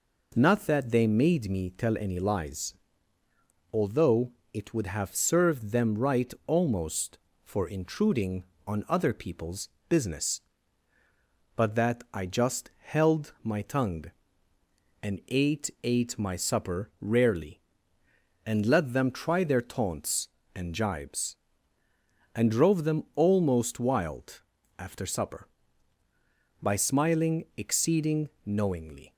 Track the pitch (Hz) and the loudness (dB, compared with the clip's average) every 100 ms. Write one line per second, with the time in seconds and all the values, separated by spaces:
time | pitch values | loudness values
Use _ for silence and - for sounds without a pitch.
0 | _ _ _ - 151 208 - 147 127 117 | _ _ _ 2 4 4 2 -2 2 2
1 | 113 107 156 170 101 95 92 - 117 110 | 4 4 4 2 0 -4 -4 -2 -2 0
2 | 98 87 95 101 73 69 - - _ _ | -2 -2 0 -2 -4 -8 -10 -12 _ _
3 | _ _ _ _ _ _ _ 110 101 123 | _ _ _ _ _ _ _ -2 0 4
4 | 160 117 123 _ _ 110 - 113 95 104 | 4 4 2 _ _ -10 -4 -4 -4 -4
5 | 98 - - 165 175 139 107 120 117 107 | -4 -4 0 4 2 0 -2 0 2 2
6 | 135 123 123 - - 160 175 101 78 - | 2 0 -2 -8 0 0 2 0 -2 -4
7 | - - _ _ - 104 87 95 90 - | -8 -12 _ _ -6 -4 -2 -6 -8 0
8 | 214 143 95 92 - _ - 104 - 175 | 2 2 0 -4 -8 _ -4 -4 0 0
9 | 170 110 98 82 82 95 - _ _ 165 | 0 -2 -10 -8 -8 -8 -12 _ _ 0
10 | 107 73 - - _ _ _ _ _ _ | 0 -4 -6 -6 _ _ _ _ _ _
11 | _ _ _ _ _ - 110 113 120 117 | _ _ _ _ _ -2 0 2 0 -2
12 | - 98 92 107 127 - - _ - 151 | -8 -8 -4 0 0 -2 -12 _ -4 2
13 | 160 160 143 _ 113 104 98 143 113 82 | 4 4 -2 _ -4 -4 -4 -2 -2 -4
14 | 85 _ _ _ _ _ _ _ _ _ | -10 _ _ _ _ _ _ _ _ _
15 | 104 98 - 131 143 151 - _ 123 123 | -6 -6 -2 0 0 0 -6 _ 0 0
16 | 120 - 98 90 - 113 - 90 110 _ | 0 -4 -4 -4 -2 -2 -2 -6 -6 _
17 | 101 117 123 87 78 - _ _ _ _ | 0 4 4 2 -6 -16 _ _ _ _
18 | _ _ _ _ - 107 104 160 139 127 | _ _ _ _ -2 0 4 2 2 0
19 | 131 - - 175 170 127 120 - 101 78 | 0 -2 -2 0 2 0 0 -4 -2 -4
20 | - - - _ _ 90 87 82 107 80 | -6 -6 -6 _ _ -8 -6 -2 -2 -4
21 | 71 - - - _ _ _ _ _ _ | -8 -8 -8 -12 _ _ _ _ _ _
22 | _ _ _ - 113 110 170 190 151 156 | _ _ _ 0 2 6 4 4 0 -2
23 | - - 170 190 160 123 120 - 120 127 | -4 2 4 4 4 2 0 -2 -2 0
24 | 82 65 - - _ _ _ - 92 - | -2 -6 -14 -20 _ _ _ -16 -14 -10
25 | 95 - 101 - - _ _ _ _ _ | -6 -4 -6 -8 -18 _ _ _ _ _
26 | _ _ _ _ _ _ 95 104 - 135 | _ _ _ _ _ _ -2 0 0 2
27 | 160 165 160 160 - - - - - 160 | 2 2 2 0 -4 -12 -4 -2 2 0
28 | 151 151 151 _ 104 104 104 87 80 69 | 2 -2 -2 _ -4 0 0 -2 -10 -16
29 | - | -20